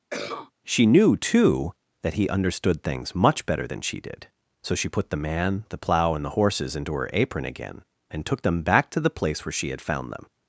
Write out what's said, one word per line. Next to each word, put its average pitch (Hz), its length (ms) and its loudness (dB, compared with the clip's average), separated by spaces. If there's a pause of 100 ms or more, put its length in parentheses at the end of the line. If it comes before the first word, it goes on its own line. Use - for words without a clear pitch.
(640)
She - 220 4
knew, 151 280 8
too, 87 580 2 (280)
that 82 120 -2
he 95 160 0
understood 92 520 0
things 65 320 -6
much 113 320 2
better 67 220 -2
than 58 160 -8
she - 180 -6
did. - 280 -14 (340)
So 90 140 -2
she - 120 -4
put - 220 -4
the 80 60 -2
man, 85 540 -2
the 78 80 -10
plow, 82 360 2
and 76 100 -4
the 71 140 -4
horses 87 380 0
into 76 180 -4
her 67 180 -4
apron 80 340 -2
again, 58 360 -10 (300)
and 80 120 -6
took - 200 -4
them 85 200 2
back 95 280 4
to - 100 -2
the 156 100 0
place - 360 -2
where 80 80 -6
she - 160 -4
had 65 120 -8
found 65 300 -4
them. 50 180 -14 (180)